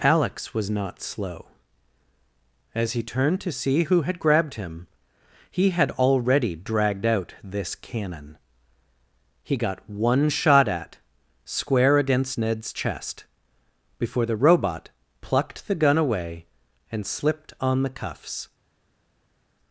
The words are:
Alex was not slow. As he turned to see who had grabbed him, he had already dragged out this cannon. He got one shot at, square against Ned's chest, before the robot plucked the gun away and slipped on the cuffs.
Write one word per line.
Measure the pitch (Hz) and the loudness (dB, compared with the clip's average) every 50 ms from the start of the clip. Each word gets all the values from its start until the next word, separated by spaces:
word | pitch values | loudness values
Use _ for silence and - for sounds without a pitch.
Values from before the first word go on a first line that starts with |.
| - | 4
Alex | 135 156 165 135 98 - - - - - | 4 4 4 2 0 -4 -8 -14 -6 -4
was | 113 101 98 | -4 -2 -2
not | 107 104 101 90 - _ | -2 -2 -4 -4 -8 _
slow. | - - - - 101 92 87 82 - - _ _ _ _ _ _ _ _ _ _ _ _ _ _ _ _ _ _ _ _ _ _ _ _ _ | -14 -12 -6 -6 -6 -6 -6 -10 -16 -20 _ _ _ _ _ _ _ _ _ _ _ _ _ _ _ _ _ _ _ _ _ _ _ _ _
As | 113 117 113 - | -4 -4 -2 -2
he | 120 113 | -4 -6
turned | - - 127 131 147 180 190 | -4 -2 0 2 2 0 -2
to | - 185 | -4 -6
see | 135 - - 139 135 160 | -6 -4 -2 0 0 0
who | 165 - 185 175 139 | 2 2 2 2 2
had | 156 180 - | 0 -6 -2
grabbed | - 156 151 160 160 147 - | 2 4 4 4 2 0 -6
him, | 113 95 85 80 82 90 _ _ _ _ _ _ _ _ _ _ _ _ _ | -8 -8 -8 -8 -12 -14 _ _ _ _ _ _ _ _ _ _ _ _ _
he | _ 175 190 196 | _ 2 2 2
had | 175 165 147 135 | 4 2 0 0
already | - - 127 131 135 131 120 120 131 143 127 101 82 | 2 0 2 2 2 2 2 2 2 2 2 -2 -4
dragged | 82 95 - 110 107 107 104 101 98 101 | -6 -6 -2 0 2 2 2 0 0 0
out | 113 113 101 87 - - - - | 0 2 0 0 -4 -14 -18 -14
this | 98 92 101 92 - - | -8 -6 -6 -6 -6 -10
cannon. | _ - - - 113 104 92 87 76 73 73 71 _ _ _ _ _ _ _ _ _ _ _ _ _ _ _ _ _ _ _ _ _ _ | _ -12 -8 -6 -6 -6 -6 -8 -10 -12 -16 -18 _ _ _ _ _ _ _ _ _ _ _ _ _ _ _ _ _ _ _ _ _ _
He | - 143 | -4 -2
got | 113 117 101 95 - _ - | 0 0 -4 -4 -6 _ -12
one | 101 101 110 120 123 139 147 151 | -4 0 2 2 4 4 2 2
shot | 143 - - 160 143 139 131 113 | 0 0 2 6 6 6 6 4
at, | 92 82 - - - _ _ _ _ _ _ _ _ _ _ | -2 -4 -6 -10 -18 _ _ _ _ _ _ _ _ _ _
square | - - - - - 139 123 127 135 147 | -10 -8 -8 -2 0 2 4 4 4 4
against | 143 139 131 131 127 131 131 - | 4 2 2 0 0 0 -2 -2
Ned's | - 113 113 113 110 110 - | -2 -2 -2 -2 -4 -6 -12
chest, | - - - 117 85 - - - - - - _ _ _ _ _ _ _ _ _ _ _ _ _ _ _ | -10 -4 -4 -4 -4 -4 -10 -12 -14 -14 -18 _ _ _ _ _ _ _ _ _ _ _ _ _ _ _
before | 120 - - 123 117 | -6 -2 0 -2 0
the | 110 113 | 0 0
robot | 104 123 156 175 156 107 90 82 - _ - _ _ _ _ _ _ | 4 6 6 6 6 4 -2 -4 -6 _ -16 _ _ _ _ _ _
plucked | - - - 131 143 - - - - - | -4 0 0 0 0 -2 -12 -18 -6 -6
the | 196 | 0
gun | 160 156 143 143 160 | 2 4 4 4 4
away | 156 135 110 92 85 85 85 82 - _ _ _ _ _ _ _ _ _ | 2 2 0 -2 -2 -6 -8 -10 -14 _ _ _ _ _ _ _ _ _
and | - 107 101 | -6 -6 -6
slipped | - - - - 147 156 - _ - - _ | -6 -8 0 0 0 0 -2 _ -20 -8 _
on | 135 131 131 131 | -2 0 2 0
the | 135 131 | 0 -2
cuffs. | 131 - - 85 - - - - - - - _ _ _ _ _ _ _ _ _ _ _ _ _ _ _ _ _ _ _ _ _ _ _ _ _ | -4 -6 -8 -8 -8 -10 -14 -12 -12 -12 -12 _ _ _ _ _ _ _ _ _ _ _ _ _ _ _ _ _ _ _ _ _ _ _ _ _